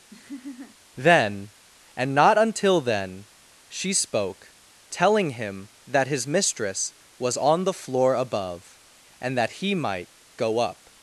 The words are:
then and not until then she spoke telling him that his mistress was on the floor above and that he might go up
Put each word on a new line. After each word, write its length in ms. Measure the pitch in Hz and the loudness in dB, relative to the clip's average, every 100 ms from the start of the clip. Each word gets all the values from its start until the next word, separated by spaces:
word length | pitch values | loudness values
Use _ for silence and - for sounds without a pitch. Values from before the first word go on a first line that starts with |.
| _ 214 - 262 269 247 247 - _ - | _ -20 -16 -14 -14 -16 -18 -20 _ 0
then 560 | 139 165 107 101 104 _ _ _ - - | 4 4 4 -4 -14 _ _ _ -16 -6
and 180 | 131 | 0
not 240 | 135 170 220 | 6 6 6
until 420 | 226 - 196 180 | 2 2 2 2
then 460 | 120 104 95 95 101 _ _ - - | 2 -2 -4 -12 -20 _ _ -20 -16
she 240 | - 185 | -8 -4
spoke 600 | 190 - 113 98 - - _ _ _ _ | -2 -2 -2 -4 -8 -20 _ _ _ _
telling 420 | - 180 214 170 | 0 2 4 0
him 380 | 117 104 98 95 _ - | -4 -8 -8 -16 _ -2
that 200 | 135 131 | 0 0
his 200 | 143 131 | -2 -2
mistress 680 | 170 196 - 101 95 - - - - | 0 0 -2 -6 -4 -8 -10 -20 -6
was 180 | 123 120 | -4 0
on 280 | 139 165 | 2 2
the 100 | 185 | 0
floor 400 | 180 - 127 131 | -4 -4 2 4
above 680 | 123 127 107 92 87 - - - _ _ - | 2 -2 -4 -6 -10 -14 -20 -20 _ _ -10
and 160 | 127 127 | -4 0
that 260 | 113 - | -2 -2
he 120 | 190 | -4
might 400 | 190 123 95 90 _ _ - | -2 -2 -4 -8 _ _ -4
go 240 | 113 110 | -2 0
up 320 | 107 95 - - | -2 -6 -20 -20